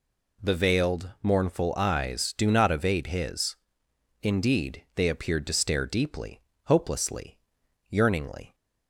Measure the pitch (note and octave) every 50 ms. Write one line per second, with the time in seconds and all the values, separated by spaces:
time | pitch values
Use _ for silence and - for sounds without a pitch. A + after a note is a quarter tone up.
0 | _ _ _ _ _ _ _ _ G2+ G2 F#2+ E2 G2 F#2 F2+ F2+ F2 F2 F2+ F2
1 | F#2 F2+ - _ - G2+ G2+ F#2+ F#2 F2+ - - F2 F2 - - G2+ G2+ F2 D2
2 | C2+ C2 B1 A#1 - - - - G#2+ G#2+ G#2+ A2+ A2 F#2 E2 D2+ D#2+ F#2 G2 F2
3 | C#2+ - F#2 F2+ D#2+ A1+ G1+ - - - - _ _ _ _ _ _ _ _ _
4 | _ _ _ _ - G#2 G2+ G2 F2+ A#2+ C3+ G2+ C#2+ C2 - - _ _ _ -
5 | F#2 E2+ D#2 - - - E2 D#2 C#2+ - - - - - D#2 C#2 C2 - - A2
6 | C#3+ D3+ - - A1 G#1+ - _ _ _ _ _ _ - C#3+ E3 D#3+ - D2 -
7 | - - - - - - _ _ _ _ _ _ _ _ _ _ _ _ - G2
8 | A2+ A2+ G2 D#2+ C#2+ B1 - - - - _ _ _ _ _ _ _